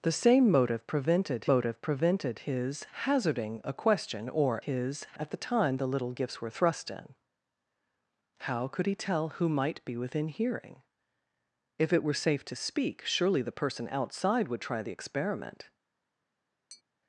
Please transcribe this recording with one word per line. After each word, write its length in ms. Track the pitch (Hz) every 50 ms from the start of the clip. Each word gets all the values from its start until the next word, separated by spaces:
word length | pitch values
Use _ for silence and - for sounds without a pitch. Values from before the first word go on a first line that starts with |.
| -
The 80 | 170
same 380 | 160 - - 240 247 269 262 220
motive 380 | 165 135 127 120 117 117 _
prevented 580 | - - 147 131 156 170 185 196 - 135 110 -
motive 380 | - 135 127 117 117 117 _
prevented 580 | - - 147 131 160 170 185 190 - 131 110 -
his 460 | - - 135 127 123 131 143 - - - - - -
hazarding 580 | 262 285 269 202 165 127 120 110 107 110 110 -
a 80 | -
question 560 | - - - 220 214 165 - - - 104 110 127
or 360 | - 156 147 131 117 107
his 460 | - - 135 127 123 131 143 - - - -
at 180 | - 165 -
the 60 | -
time 400 | - - - 247 233 180 139 131
the 100 | 131 139
little 240 | 127 131 135 127 123
gifts 300 | 127 123 131 120 - -
were 80 | 117 113
thrust 420 | - - 180 170 160 - - -
in. 220 | 101 - - - - _ _ _ _ _ _ _ _ _ _ _ _ _ _ _ _ _ _ _ _ _ _ _ _ _
How 280 | - - 127 120 123
could 180 | 135 - - 175
he 100 | 202 101
tell 340 | - - 202 185 156 156 156
who 180 | - - 175
might 360 | 160 156 143 135 151 - - _
be 100 | - 120
within 320 | 117 123 127 - 151 151
hearing? 560 | 160 143 - 226 254 233 - - - - - _ _ _ _ _ _ _ _ _ _ _ _ _ _ _ _ _ _ _ -
If 140 | 160 151 175
it 100 | 160 -
were 120 | 151 143
safe 280 | - - 165 147 135 -
to 100 | - 127
speak, 480 | - - - _ 302 269 156 - - -
surely 360 | - - - 175 196 190 139
the 120 | 113 101 -
person 340 | - 151 135 - - 120 98
outside 600 | - 139 127 - - - - 185 226 247 202 123
would 120 | 120 110
try 220 | - - 127 113 101
the 80 | 104
experiment. 800 | 90 - - - - 139 160 208 190 107 65 57 - _ - - _ _ _ _ _ _ _ _ _ _ _ _ _ _ _ _ _ _ _ _ - _ _ _ _ _ _